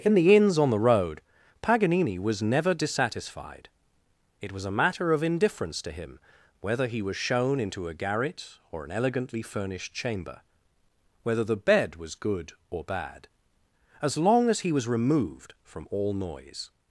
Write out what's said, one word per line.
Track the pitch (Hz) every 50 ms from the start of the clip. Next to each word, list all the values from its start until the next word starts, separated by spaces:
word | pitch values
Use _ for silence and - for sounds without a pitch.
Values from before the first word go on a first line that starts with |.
| -
In | 208 220
the | 190 160 180 208
inns | 214 208 202 175
on | 151 151 135
the | 113 101
road, | 110 123 117 104 90 82 78 - _ _ _ _ _ _ _ _
Paganini | - - 220 214 208 165 170 185 175 117 92
was | 90 95 110 110 101
never | 107 107 120 151 160 185 180
dissatisfied. | 160 156 147 - - 131 - - 92 - - - - 69 73 69 69 - - _ _ _ _ _ _ _ _ _ _ _ _ _ _
It | - 98
was | 98 95 95
a | 98
matter | 98 113 147 180 185 - 185 165
of | 160 147
indifference | 160 165 170 165 208 208 - - 101 82 76 - -
to | -
him, | 78 82 80 69 64 - _ _ _ _ _ _ _ _
whether | - 98 117 127 131
he | 120 113 117 98
was | 98 95
shown | - - - 131 123 123 131 139 139
into | 110 95 - 101 87
a | 85 80
garret | - 98 98 104 110 127 156 185 - - - - _ _ _
or | - 82 71
an | 71
elegantly | 90 110 123 131 127 131 127 131 - 113 113
furnished | - - 107 98 95 95 92 - - _
chamber, | - - 123 113 95 80 69 64 - _ _ _ _ _ _ _ _ _ _ _ _ _ _ _ _
whether | _ 117 113 113 113
the | 104 113
bed | 104 _ - 214 196 120 85 78
was | 85 82 78 -
good | _ - 107 101 87 78 - - _ _ _
or | 87 85 78
bad, | - 95 90 80 67 - - - _ _ _ _ _ _ _ _ _ _ _ _ _ _ -
as | - 143 -
long | 151 160 196 226 240 240 233
as | 214 -
he | - 180
was | 151 139 110
removed | 117 120 113 117 131 156 151 104 78 67 64 - - - _
from | _ - - 82 80 -
all | 95 101 101 104 101
noise. | 98 95 87 76 65 65 69 - - - - _ _ _ _